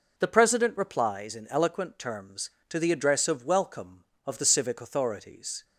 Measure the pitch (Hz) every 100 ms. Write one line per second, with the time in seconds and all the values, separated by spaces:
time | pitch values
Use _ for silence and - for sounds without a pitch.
0 | _ _ - 220 226 233 233 - 196 -
1 | 113 98 107 113 107 139 165 170 185 -
2 | 127 107 98 98 - _ _ 165 170 160
3 | 143 139 - 143 123 185 - - 90 90
4 | _ _ - 123 139 - 123 117 117 143
5 | 127 101 101 95 - - _